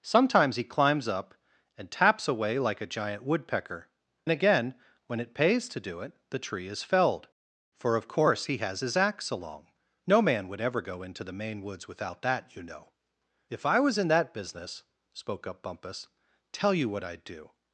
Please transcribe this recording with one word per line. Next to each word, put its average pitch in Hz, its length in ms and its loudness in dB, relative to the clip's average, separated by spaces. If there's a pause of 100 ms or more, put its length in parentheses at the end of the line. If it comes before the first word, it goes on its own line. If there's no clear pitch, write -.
Sometimes 208 540 6
he 123 80 -2
climbs 143 440 2
up, 98 280 -4 (420)
and 98 120 -12
taps - 380 4
away 113 320 0
like 113 220 0
a 107 40 -6
giant 104 380 -6
woodpecker. 127 680 -4 (400)
Again, 156 460 4 (320)
when 117 140 -4
it 120 140 -8
pays 196 340 2
to - 120 -8
do 90 200 -8
it, 139 120 -10 (180)
the 135 80 -6
tree 92 280 -8
is 101 160 -8
felled; 151 460 2 (440)
for 117 240 0
of 107 120 -2
course 151 380 2
he 131 120 -2
has 95 220 -4
his 127 160 -2
axe 202 340 0
along; 80 360 -8 (400)
no 214 160 6
man 110 260 0
would 98 120 -8
ever 120 200 0
go 92 220 -8
into 92 200 -10
the 92 140 -8
Maine 107 240 -6
woods 95 260 -10
without 90 360 -10
that, 123 340 -4
you 92 60 -12
know." 82 260 -16 (640)
"If 120 160 -6
I 180 120 4
was 262 200 2
in 180 100 0
that 156 240 2
business," 90 520 -12 (280)
spoke - 340 -10
up 92 140 -10
Bumpus, 90 460 -10 (440)
"tell 202 220 0
you 147 160 0
what 101 160 -4
I'd 85 200 -12
do." 78 260 -16 (240)